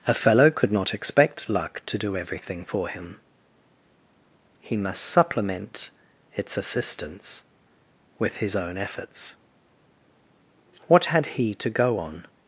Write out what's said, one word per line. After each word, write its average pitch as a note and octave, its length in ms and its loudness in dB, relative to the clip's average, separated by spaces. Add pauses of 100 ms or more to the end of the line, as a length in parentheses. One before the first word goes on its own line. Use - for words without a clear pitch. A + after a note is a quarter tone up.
A A#2+ 60 2
fellow A#2+ 360 6
could A#2+ 220 0
not G2+ 220 0
expect - 560 2
Luck F2+ 360 -2
to - 120 -4
do G2+ 200 -2
everything E2+ 460 -8
for F#2 240 -4
him. F2 300 -12 (1400)
He - 160 -4
must G2 260 -2
supplement G2+ 880 0 (440)
its - 220 -4
assistance - 880 -4 (720)
with - 200 -2
his G2+ 180 -2
own F2+ 220 -4
efforts. - 580 -8 (1500)
What F3 200 8
had D#3+ 220 2
he A2+ 280 -2
to - 160 -4
go A#2+ 280 2
on? E2 300 -8 (220)